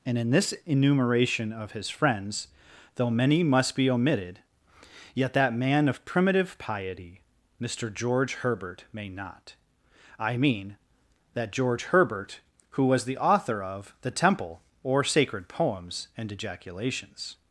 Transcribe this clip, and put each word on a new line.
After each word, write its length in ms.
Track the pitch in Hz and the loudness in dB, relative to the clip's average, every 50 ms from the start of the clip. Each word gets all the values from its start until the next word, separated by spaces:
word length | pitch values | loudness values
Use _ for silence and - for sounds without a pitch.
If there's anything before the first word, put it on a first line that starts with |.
| _ | _
And 120 | 131 120 | -2 -2
in 140 | 120 117 117 | 0 2 4
this 220 | 127 175 202 - - - _ | 4 2 2 2 -6 -10 _
enumeration 880 | 170 147 135 135 139 143 139 127 120 120 120 127 - - - 113 107 113 | 0 2 4 4 4 4 4 4 4 4 4 4 2 0 -4 -6 -6 -8
of 180 | 113 107 101 | -8 -12 -10
his 180 | - 110 98 - | -10 -10 -10 -10
friends, 580 | - - 156 143 117 101 98 104 104 - - - _ _ _ - - - - _ _ | -2 2 2 2 2 0 -4 -6 -8 -8 -10 -10 _ _ _ -20 -20 -20 -20 _ _
though 160 | - 123 120 | -2 0 2
many 320 | 113 117 127 139 151 170 180 | 2 2 4 4 4 4 4
must 320 | 151 131 131 131 - - | 4 4 4 4 2 0
be 140 | - 131 131 | 0 2 2
omitted, 500 | 127 120 120 151 151 104 92 90 90 - _ _ _ _ _ _ _ - - - - - - - _ | 2 2 2 2 0 0 -4 -8 -14 -18 _ _ _ _ _ _ _ -20 -20 -20 -20 -20 -20 -8 _
yet 200 | 123 131 123 - | -2 -2 2 2
that 200 | 139 135 127 113 | 2 2 2 2
man 340 | 117 127 131 143 147 151 | 0 0 2 4 4 4
of 180 | 139 131 - _ | 2 0 -2 _
primitive 520 | - - 180 185 196 190 190 185 180 - | -2 0 2 2 4 2 2 0 -2 -8
piety, 640 | _ - - 107 101 95 95 92 87 90 87 92 - _ _ _ _ _ _ _ _ | _ -8 -8 -6 -6 -6 -8 -10 -10 -14 -18 -18 -20 _ _ _ _ _ _ _ _
Mister 300 | 120 117 - - 123 113 | -8 -6 -6 -6 -6 -8
George 460 | 98 - 117 123 123 127 135 127 - | -6 -4 -2 0 2 2 0 0 -4
Herbert, 500 | - - 123 117 90 95 90 87 - - _ | -4 -2 -2 -2 -2 -6 -12 -14 -16 -20 _
may 180 | - 107 101 98 | -12 -12 -10 -10
not; 440 | 92 98 98 90 - - _ - - _ _ _ _ _ _ _ _ _ - - - | -10 -10 -12 -12 -14 -18 _ -20 -20 _ _ _ _ _ _ _ _ _ -20 -20 -10
I 200 | - 110 110 120 | -4 -2 -2 0
mean 420 | 120 139 147 120 101 98 101 104 _ _ _ _ _ _ _ _ _ _ _ | 2 2 2 2 0 -4 -12 -16 _ _ _ _ _ _ _ _ _ _ _
that 180 | _ 120 117 104 | _ -6 -6 -4
George 340 | - 131 131 127 120 117 - | -2 0 0 0 0 -2 -2
Herbert, 560 | - - 185 175 - 113 98 101 - - - _ _ _ _ _ _ | 2 4 4 4 4 0 -10 -10 -12 -16 -20 _ _ _ _ _ _
who 120 | - - 135 | -2 0 2
was 220 | 127 131 123 113 | 4 4 2 0
the 100 | 123 131 | -4 -6
author 460 | - 147 170 202 196 - - 113 104 | -2 2 2 2 2 2 -2 -4 -4
of 320 | 95 95 95 101 107 - - _ | -6 -8 -8 -10 -12 -16 -20 _
"The 80 | - - | -8 -6
Temple, 500 | - - 165 190 196 - 101 85 82 - _ _ _ _ | -2 2 4 4 4 2 -2 -10 -10 -16 _ _ _ _
or 200 | - 131 131 139 | -4 0 2 2
Sacred 460 | 131 - - 156 135 - - 101 90 _ | 2 4 4 4 4 2 -2 -12 -12 _
Poems 600 | - - 170 143 104 92 87 87 87 - - _ _ | -4 -2 -2 0 -2 -4 -8 -10 -12 -12 -12 _ _
and 160 | - 113 104 | -10 -10 -10
Ejaculations." 1040 | 104 95 - 101 87 - - 95 87 92 113 131 123 - 101 - _ - - - - _ _ _ | -8 -8 -8 -10 -10 -10 -12 -14 -10 -6 -6 -6 -6 -6 -12 -14 _ -16 -16 -16 -16 _ _ _